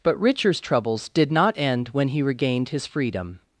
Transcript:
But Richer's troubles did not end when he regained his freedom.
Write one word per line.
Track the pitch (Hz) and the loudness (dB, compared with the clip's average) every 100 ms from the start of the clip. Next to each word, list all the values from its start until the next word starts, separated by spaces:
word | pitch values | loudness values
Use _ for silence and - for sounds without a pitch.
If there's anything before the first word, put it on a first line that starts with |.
But | 170 - | 0 2
Richer's | 226 269 214 165 | 2 4 2 0
troubles | - 127 113 113 - | 0 0 0 -4 -2
did | 170 147 | 2 2
not | 160 196 208 | 4 2 2
end | 143 123 120 | -2 -2 -2
when | 139 135 | -2 0
he | 147 | 0
regained | 139 127 135 123 127 | -2 0 -2 0 -2
his | 147 - | -6 -6
freedom. | 151 127 95 87 90 _ _ | -4 -4 -4 -8 -14 _ _